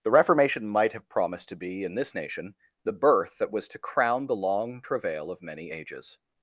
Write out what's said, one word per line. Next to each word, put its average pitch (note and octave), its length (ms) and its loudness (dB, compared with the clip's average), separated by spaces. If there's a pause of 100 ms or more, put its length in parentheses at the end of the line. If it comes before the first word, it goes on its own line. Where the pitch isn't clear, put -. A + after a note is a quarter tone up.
The A2 80 2
Reformation C#3+ 560 6
might G#2+ 260 2
have A2+ 160 -14
promised F2 400 -2
to F#2+ 60 -10
be, F2+ 280 -6
in F2 100 -4
this B2 220 -4
nation, E2 400 -8 (280)
the A2 100 -2
birth G#2+ 440 2
that G2+ 140 -2
was G#2 160 -4
to - 120 -14
crown B2+ 460 0
the C3 100 0
long G#2 460 -2
travail E2 480 -4
of F2 140 -10
many D#2+ 280 -12
ages. D2+ 500 -12 (240)